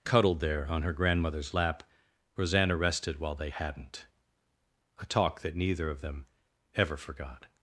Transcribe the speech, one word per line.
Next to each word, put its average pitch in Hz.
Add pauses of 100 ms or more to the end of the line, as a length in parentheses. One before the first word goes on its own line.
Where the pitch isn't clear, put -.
Cuddled 98
there 76
on 80
her 82
grandmother's 82
lap, 85 (520)
Rosanna 92
rested 82
while 76
they 76
hadn't 73 (960)
a -
talk 90
that 82
neither 85
of 73
them 71 (480)
ever 76
forgot. 71 (160)